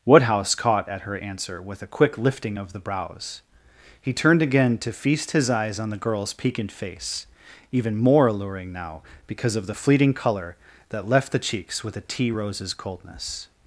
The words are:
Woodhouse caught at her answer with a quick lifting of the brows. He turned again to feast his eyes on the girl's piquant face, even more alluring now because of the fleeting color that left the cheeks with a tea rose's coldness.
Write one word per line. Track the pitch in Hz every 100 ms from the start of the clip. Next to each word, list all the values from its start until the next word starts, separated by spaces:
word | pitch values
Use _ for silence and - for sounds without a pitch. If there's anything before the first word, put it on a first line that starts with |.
Woodhouse | - 143 120 104 95
caught | - 117 104 -
at | 98
her | 107 98
answer | 101 95 - 90
with | 95 98
a | 95
quick | - 147 113
lifting | 123 131 110 104
of | 98
the | 104
brows. | 98 95 87 - - - _ _ _ _ - _
He | -
turned | 123 156 165
again | 156 135 127 113
to | 117
feast | - 135 151 -
his | 160 123
eyes | 117 110 101
on | 110
the | 104
girl's | 117 107 101
piquant | - 127 120 101
face, | - 98 85 - - - _ - - _
even | 127 113 107
more | 127 147 123
alluring | 104 98 95 92
now | 90 85 80 - - -
because | 107 120 107
of | 98
the |
fleeting | 101 - 139 139
color | 131 123 101 85 - _ _ _
that | 110 95
left | 131 -
the | 135
cheeks | - 104 85 -
with | 110 101
a |
tea | - - 120
rose's | 110 104 95 95
coldness. | - 101 90 90 90 - - - _